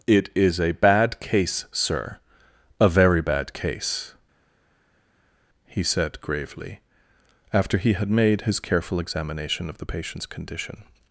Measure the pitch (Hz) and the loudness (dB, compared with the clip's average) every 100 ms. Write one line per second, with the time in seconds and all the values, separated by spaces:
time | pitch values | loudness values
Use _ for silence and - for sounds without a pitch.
0 | - 104 98 92 95 85 85 82 101 101 | 6 4 4 2 2 2 -2 4 4 6
1 | 117 - - 107 87 - - - - 76 | 2 -2 -2 0 0 -4 -8 -6 -2 -4
2 | 50 - _ _ _ _ _ _ 104 87 | -6 -14 _ _ _ _ _ _ 4 6
3 | 92 87 78 71 71 - 85 - - - | 6 6 2 -2 -4 -6 -6 -4 -8 -8
4 | - _ _ _ _ _ _ _ _ _ | -12 _ _ _ _ _ _ _ _ _
5 | _ _ _ _ _ _ _ - 87 - | _ _ _ _ _ _ _ -6 -2 -2
6 | 78 - - 73 69 - 85 101 _ _ | -2 -6 -6 -6 -6 -12 -14 -16 _ _
7 | _ _ _ _ _ 104 95 95 113 98 | _ _ _ _ _ -2 0 0 2 0
8 | 101 110 110 104 110 98 - 87 - 90 | 0 2 2 2 -2 -4 -2 -2 0 -6
9 | 82 85 78 78 76 - 82 - - 85 | -4 -6 -6 -8 -6 -6 -6 -10 -8 -8
10 | 82 - - - - - - - - _ | -8 -12 -12 -12 -12 -10 -12 -14 -20 _
11 | _ | _